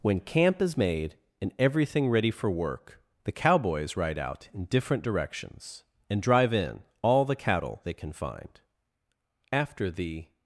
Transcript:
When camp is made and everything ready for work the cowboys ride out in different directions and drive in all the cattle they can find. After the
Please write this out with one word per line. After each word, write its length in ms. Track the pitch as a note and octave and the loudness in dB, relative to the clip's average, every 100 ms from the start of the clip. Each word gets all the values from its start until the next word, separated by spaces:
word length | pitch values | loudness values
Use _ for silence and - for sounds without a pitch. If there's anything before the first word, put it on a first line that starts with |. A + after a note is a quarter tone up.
When 180 | G#2+ F#2+ | 2 0
camp 440 | - D#3+ F3+ F#3 | 0 4 4 4
is 140 | F#3+ D3+ | 0 2
made 380 | F#2+ D#2+ D#2 - _ _ | 0 0 -4 -8 _ _
and 140 | G2 - | -8 2
everything 500 | C3+ D#3 D3 D3+ C3 | 2 2 0 2 2
ready 220 | A2+ A2+ | 2 2
for 180 | - A2 | 0 -2
work 540 | F2 D#2+ B1+ - - _ _ | 0 -2 -6 -12 -20 _ _
the 80 | - | -8
cowboys 640 | - D#3 F3+ G#2 D2+ D2+ | 0 2 4 2 -2 -4
ride 220 | - E2 D2+ | -2 -2 -2
out 320 | C2 C2+ - | -6 -8 -12
in 140 | G2+ | -10
different 380 | F2+ B2+ - B2+ | 0 0 0 -2
directions 800 | A#2+ F#2+ C#2+ - - - - - _ _ _ | 0 -2 -4 -8 -14 -16 -18 -18 _ _ _
and 140 | G#2 | -2
drive 320 | B2 B2 B2 | 4 4 4
in 260 | A2+ D2+ G#1 - _ | 2 -2 -6 -18 _
all 200 | A2+ C3 | 2 4
the 120 | C3+ | 2
cattle 440 | C3+ - F2+ C2+ G#1+ | -2 0 0 -2 -8
they 100 | F2 | -8
can 180 | D#2+ D#2 | -8 -10
find. 480 | - C#2+ G1+ - _ _ _ _ _ _ _ _ _ _ | -8 -8 -8 -16 _ _ _ _ _ _ _ _ _ _
After 400 | C#3 D3 - G2 | -2 -2 -4 -4
the 400 | E2 E2+ D#2+ D#2+ _ | -2 -6 -6 -12 _